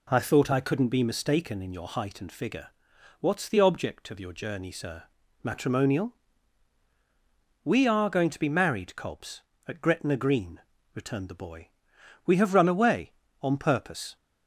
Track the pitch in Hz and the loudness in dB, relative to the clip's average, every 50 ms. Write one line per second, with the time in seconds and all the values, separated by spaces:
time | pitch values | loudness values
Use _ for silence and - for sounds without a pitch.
0 | _ - 131 120 - - 160 147 139 - 139 131 127 - 160 131 131 117 131 131 | _ 2 2 2 2 6 4 4 6 4 0 -2 0 -2 0 0 2 2 2 0
1 | 120 113 113 - - - 147 160 165 - 107 98 95 92 90 90 82 - - 123 | 0 0 -2 -4 -2 0 0 0 -2 -4 -8 -8 -6 -8 -8 -10 -10 -8 -6 -6
2 | 107 98 - - 101 85 - - 127 110 - 80 71 - _ _ _ _ _ _ | -6 -6 -8 -12 -14 -14 -10 -10 -10 -8 -8 -10 -14 -16 _ _ _ _ _ _
3 | - - _ _ - 165 202 - - - - 208 196 190 170 - - 113 - - | -20 -20 _ _ -2 -2 -2 -2 -6 0 4 6 6 6 4 2 -6 -6 -6 -10
4 | _ - 107 98 95 90 87 - 117 107 104 95 92 92 - - - 90 80 82 | _ -16 -12 -12 -12 -12 -10 -8 -8 -8 -6 -6 -8 -10 -12 -12 -12 -12 -12 -14
5 | - _ _ _ _ _ _ _ - 123 110 - - 135 123 131 139 139 139 156 | -18 _ _ _ _ _ _ _ -8 -8 -8 -4 -2 0 2 4 4 4 4 2
6 | 208 240 _ _ _ _ _ _ _ _ _ _ _ _ _ _ _ _ _ _ | 0 -2 _ _ _ _ _ _ _ _ _ _ _ _ _ _ _ _ _ _
7 | _ _ _ _ _ _ _ _ _ _ _ _ _ 147 196 254 269 240 214 214 | _ _ _ _ _ _ _ _ _ _ _ _ _ 2 2 4 4 4 2 2
8 | 214 202 - 185 170 160 - - 160 143 147 175 185 170 123 98 90 - - - | 0 2 2 2 2 2 0 -2 -2 0 2 2 2 2 0 -2 -6 -10 -12 -10
9 | - 95 76 - - - - - _ _ _ _ _ - 131 - - 160 165 - | -10 -10 -10 -10 -14 -18 -18 -18 _ _ _ _ _ -14 -12 -2 2 0 2 2
10 | - 147 143 117 131 135 143 120 95 85 85 - _ _ _ _ _ _ _ 107 | 0 -2 -2 0 2 0 0 0 -2 -6 -14 -18 _ _ _ _ _ _ _ -14
11 | - - 127 101 95 90 90 - 95 85 82 82 82 _ _ _ _ _ _ _ | -10 -8 -8 -8 -8 -10 -10 -12 -12 -12 -12 -16 -18 _ _ _ _ _ _ _
12 | - - - _ _ - 180 175 220 190 190 196 170 180 180 185 233 240 165 95 | -20 -20 -20 _ _ 2 4 4 4 4 6 6 6 6 4 4 2 2 2 0
13 | - - _ _ _ _ _ _ - 135 139 139 - 165 135 110 - - 82 - | -4 -12 _ _ _ _ _ _ -2 -2 -2 0 2 0 0 0 -2 -8 -12 -12
14 | - - - _ _ _ _ _ _ | -12 -12 -14 _ _ _ _ _ _